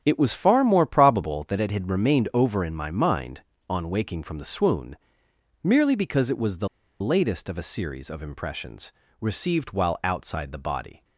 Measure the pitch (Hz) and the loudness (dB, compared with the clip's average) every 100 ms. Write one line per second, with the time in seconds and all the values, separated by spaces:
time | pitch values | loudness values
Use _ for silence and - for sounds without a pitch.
0 | - 151 135 - 180 247 254 190 160 - | 0 2 2 4 4 4 6 4 4 6
1 | 139 110 78 73 73 98 107 101 90 95 | 6 6 -2 -6 -2 -2 0 -2 0 2
2 | 117 147 104 120 127 101 85 80 76 90 | 4 2 2 2 2 2 -2 -4 -4 0
3 | 170 82 64 - _ _ - 92 82 98 | 0 0 -4 -14 _ _ -6 -4 -2 -2
4 | 110 85 76 78 78 - 202 87 62 69 | -2 -6 -6 -8 -8 0 2 2 -4 -18
5 | _ _ _ _ _ _ 165 269 294 240 | _ _ _ _ _ _ 2 4 4 2
6 | 185 139 123 113 110 87 101 _ _ _ | 0 0 0 0 -2 -2 -6 _ _ _
7 | 104 180 143 87 - 87 - - 82 67 | 0 2 2 -2 -6 -8 -6 -4 -4 -6
8 | 67 78 73 69 78 71 67 53 - _ | -10 -10 -10 -8 -8 -8 -12 -10 -12 _
9 | _ _ 110 101 180 170 131 95 87 85 | _ _ -4 -2 0 -2 -2 -2 0 0
10 | 92 90 - 80 71 69 71 69 57 50 | -2 -4 -4 -6 -8 -8 -6 -6 -8 -20
11 | _ | _